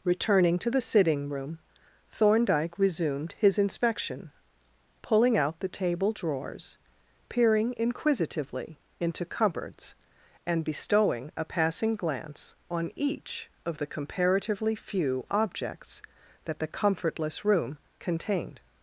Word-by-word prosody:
Returning 180 -1 +4
to 235 +6 -1
the 265 +1 +3
sitting 160 -11 +3
room, 145 +3 -6 0.5
Thorndyke 210 -7 +3
resumed 165 -5 0
his 205 -1 +4
inspection, 210 +3 0 0.7
pulling 230 +1 +5
out 155 +1 +1
the 190 - -2
table 185 +2 0
drawers, 160 -10 -4 0.5
peering 230 0 +3
inquisitively 215 - -1 0.2
into 170 +1 -1
cupboards 200 0 -2 0.5
and 170 -2 +1
bestowing 155 - +1
a 160 - -2
passing 165 +8 +2
glance 150 -4 -4 0.2
on 170 -1 -2
each 285 +1 -4
of 165 -2 -4
the 145 - -2
comparatively 195 +8 0
few 145 - -2
objects 210 -1 -2 0.4
that 160 0 -5
the 155 - 0
comfortless 165 -4 -1
room 185 -8 +2 0.2
contained. 175 +1 -3
175 Hz, 110 wpm, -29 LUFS, 160-215 Hz, 0.7 s, pulling